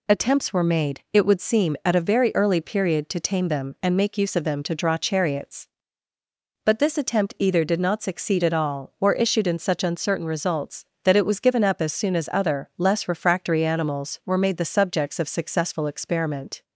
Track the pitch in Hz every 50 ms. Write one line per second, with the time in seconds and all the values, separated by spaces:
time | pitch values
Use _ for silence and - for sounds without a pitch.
0 | _ - 208 - - 233 277 285 - - - 180 170 170 165 160 151 143 135 -
1 | _ _ - 208 - 196 196 175 - - 233 220 190 160 147 - _ 175 175 180
2 | 165 175 208 247 254 226 - 190 202 208 190 170 160 - - 202 196 180 160 151
3 | 151 _ - 175 - - 196 185 180 165 156 139 135 135 143 _ - 180 180 185
4 | 202 202 - 208 196 196 - 165 151 160 147 143 143 - 165 151 - 165 160 160
5 | - - 196 190 185 156 139 139 - _ - - - _ _ _ _ _ _ _
6 | _ _ _ _ _ _ _ _ _ _ _ _ _ 220 220 226 285 311 - 311
7 | 269 - - 220 202 196 - _ 196 190 180 175 160 151 170 170 185 180 208 214
8 | - 196 170 - - - 196 180 170 160 165 160 156 147 143 139 135 - _ _
9 | 196 202 - - 233 226 - 220 196 185 170 165 - - 180 - - 175 175 -
10 | - 208 196 - 165 160 160 151 - 185 165 156 - - - - - _ _ _
11 | _ 190 185 208 190 190 208 - - 247 240 240 214 196 - - 160 156 - -
12 | - 190 185 170 151 - - 196 190 170 143 139 135 _ _ - 180 190 208 -
13 | - - 170 - - 180 175 185 _ - 165 160 160 160 160 160 160 151 143 143
14 | 143 - - - _ - 185 185 190 196 185 160 170 - - 208 202 180 - 165
15 | 143 143 - - 160 - - - 156 - - 180 165 - - - 151 147 147 -
16 | - - 175 165 165 151 147 139 135 143 - - _ _ _